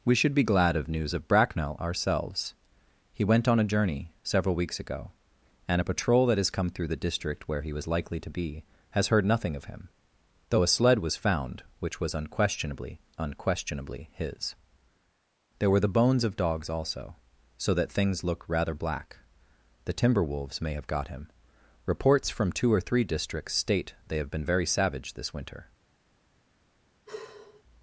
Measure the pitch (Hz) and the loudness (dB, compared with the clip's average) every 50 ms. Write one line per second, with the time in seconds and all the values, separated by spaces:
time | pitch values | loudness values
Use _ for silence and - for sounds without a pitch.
0 | _ 120 123 - - 147 139 143 123 107 101 92 90 87 85 80 69 71 80 80 | _ 2 2 4 2 2 2 2 2 4 4 4 4 4 4 0 -2 -2 -2 -2
1 | 80 73 - 78 76 _ 101 107 117 - - - 76 71 73 - 82 87 87 - | -2 -2 -4 -4 0 _ 4 4 4 4 0 -4 -4 -4 -4 -4 -4 -4 -4 -2
2 | - 95 85 78 80 - 92 - - - _ _ _ _ _ _ _ _ _ _ | -2 0 0 0 -2 -4 -8 -8 -8 -10 _ _ _ _ _ _ _ _ _ _
3 | _ _ _ - 107 95 110 117 117 127 117 113 107 101 104 107 107 92 76 69 | _ _ _ -2 2 4 4 4 4 4 4 4 2 2 2 2 2 0 -2 -4
4 | 82 80 _ _ _ - - 98 87 95 87 82 87 - - - 80 - 71 71 | -8 -12 _ _ _ 0 0 2 2 2 0 0 0 -2 -4 -10 -8 -8 -8 -8
5 | - - _ _ _ _ _ _ _ _ _ _ _ - 87 87 87 - 87 - | -8 -14 _ _ _ _ _ _ _ _ _ _ _ 0 0 2 2 0 -2 -2
6 | - - 120 127 131 123 110 95 95 - - - 90 85 - - 85 76 80 73 | 2 4 4 6 6 4 4 2 2 0 0 0 -2 -2 -2 -2 -2 -2 -2 -2
7 | - 87 - - - 76 73 - - - 76 71 73 78 73 73 71 82 82 87 | -2 -4 -2 -2 -4 -4 -4 -4 -4 -4 -4 -2 -2 -4 -4 -4 -2 -2 -2 -2
8 | 82 - 87 80 - 80 73 90 87 78 73 80 - _ _ _ _ _ - 101 | -2 -4 -6 -6 -6 -6 -4 -4 -4 -4 -6 -10 -14 _ _ _ _ _ 0 0
9 | 98 - 117 107 92 98 113 117 - 87 76 69 - - - - 95 - _ _ | 2 4 4 4 4 4 2 2 0 -4 -4 -6 -8 -12 -14 -14 -16 -18 _ _
10 | _ _ _ _ _ _ _ _ _ _ - 107 90 85 - - 117 123 127 110 | _ _ _ _ _ _ _ _ _ _ 2 4 4 4 4 4 6 6 6 4
11 | 82 80 - - - 107 92 73 67 62 - - - - _ _ - 82 - - | 2 -4 -6 0 0 2 2 2 -2 -6 -8 -12 -16 -20 _ _ -6 -6 -4 -4
12 | 87 78 - 78 76 - - - 104 101 - - - 73 69 - - 71 76 - | -4 -4 -2 -4 -6 -4 0 0 0 0 0 -4 -6 -6 -6 -8 -10 -12 -12 -16
13 | _ _ _ - 80 73 69 - - 98 90 - - - 73 69 69 - - - | _ _ _ -6 -6 -6 -6 -4 -2 -2 -2 -2 -4 -6 -8 -8 -8 -8 -10 -12
14 | - - _ - 82 71 - - - - - _ _ _ _ _ _ _ _ _ | -12 -16 _ -6 -6 -6 -4 -8 -10 -10 -10 _ _ _ _ _ _ _ _ _
15 | _ _ _ _ _ _ _ _ _ _ _ _ 110 98 98 101 92 101 90 117 | _ _ _ _ _ _ _ _ _ _ _ _ 2 4 4 4 2 2 2 4
16 | 117 127 131 127 117 107 95 - 92 85 82 80 80 - 82 80 78 - - 67 | 4 4 4 2 0 0 0 0 0 0 0 -2 -4 -6 -6 -6 -6 -6 -8 -10
17 | 57 - - _ _ _ _ _ _ _ _ _ - - 92 85 82 - - - | -10 -12 -16 _ _ _ _ _ _ _ _ _ -2 0 2 2 0 0 0 0
18 | 101 98 92 85 - 87 85 - - - 82 82 82 82 80 76 82 80 76 67 | 2 2 0 0 -2 -2 -2 -4 -4 -2 0 0 0 0 -2 -2 -2 -2 -4 -4
19 | 69 _ - - _ _ _ _ _ _ _ _ _ _ _ _ _ - 90 - | -6 _ -20 -20 _ _ _ _ _ _ _ _ _ _ _ _ _ -8 -2 2
20 | - 123 123 107 87 71 71 71 69 69 - - 80 78 73 73 - - 76 73 | 2 2 4 2 2 0 -2 -6 -6 -8 -6 -6 -4 -4 -4 -6 -6 -4 -4 -4
21 | 71 - - 65 76 - _ _ _ _ _ _ _ _ _ _ _ - 87 - | -4 -6 -10 -12 -12 -16 _ _ _ _ _ _ _ _ _ _ _ -4 -2 2
22 | - 131 139 139 - - - - 107 92 - - - 120 110 92 - - 120 123 | 4 4 4 4 2 -4 -2 0 0 0 2 2 2 4 4 2 2 0 0 0
23 | 117 87 80 76 - - - 80 - - - - - - 104 92 - - - _ | 2 0 -2 -4 -4 -6 -8 -8 -6 -4 -6 -4 0 0 0 0 0 -4 -14 _
24 | _ - 80 78 73 69 - 78 76 73 87 92 87 - - 98 98 90 71 67 | _ -4 -4 -4 -2 -2 -4 -4 0 0 2 2 2 0 0 0 0 0 -2 -4
25 | 64 - - - 60 - - 73 69 - - - - - _ _ _ _ _ _ | -10 -10 -12 -10 -12 -10 -10 -10 -10 -10 -14 -16 -18 -20 _ _ _ _ _ _
26 | _ _ _ _ _ _ _ _ _ _ _ _ _ _ _ _ _ _ _ _ | _ _ _ _ _ _ _ _ _ _ _ _ _ _ _ _ _ _ _ _
27 | _ 427 427 - - - - 415 - - _ - _ _ _ _ | _ -18 -16 -16 -16 -18 -20 -20 -20 -20 _ -20 _ _ _ _